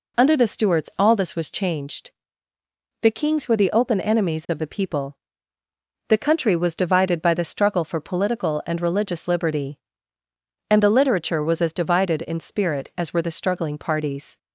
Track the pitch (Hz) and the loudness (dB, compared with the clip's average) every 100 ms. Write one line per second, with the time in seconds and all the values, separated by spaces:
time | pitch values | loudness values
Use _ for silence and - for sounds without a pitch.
0 | _ - 277 302 240 - 208 165 - - | _ 2 4 4 2 2 2 2 0 2
1 | 202 220 180 - 160 - 185 156 139 - | 4 4 0 -2 -4 -4 -4 -4 -6 -8
2 | - _ _ _ _ _ _ _ _ _ | -10 _ _ _ _ _ _ _ _ _
3 | 226 - 302 311 - 220 196 226 247 196 | 0 2 0 0 0 2 2 2 2 0
4 | - 226 185 160 - 151 156 - 190 147 | 2 0 0 -2 -4 -4 -4 -4 -2 -2
5 | 139 - _ _ _ _ _ _ _ _ | -4 -10 _ _ _ _ _ _ _ _
6 | _ 220 - 320 233 175 175 - 170 185 | _ 0 2 0 2 2 0 -2 0 2
7 | 190 165 170 170 170 - 208 190 160 160 | 2 0 0 0 -2 0 0 0 -2 -6
8 | - 180 208 226 170 151 - 170 175 185 | -4 -2 -2 0 -2 -2 -4 -2 0 0
9 | 208 170 - 175 165 151 139 147 _ _ | -2 -4 -2 -2 0 -2 -6 -10 _ _
10 | _ _ _ _ _ _ _ 214 202 233 | _ _ _ _ _ _ _ 4 6 4
11 | 285 190 - 160 151 165 165 - 160 180 | 4 2 0 -2 0 0 0 -2 0 2
12 | 190 156 - 165 - - 185 143 - - | 2 -2 -2 -6 -4 -2 -2 -2 -6 -6
13 | 170 170 165 - 190 180 156 147 - 156 | -2 0 -2 -2 -2 -2 -4 -4 -2 -2
14 | 147 139 - - _ | -2 -4 -8 -12 _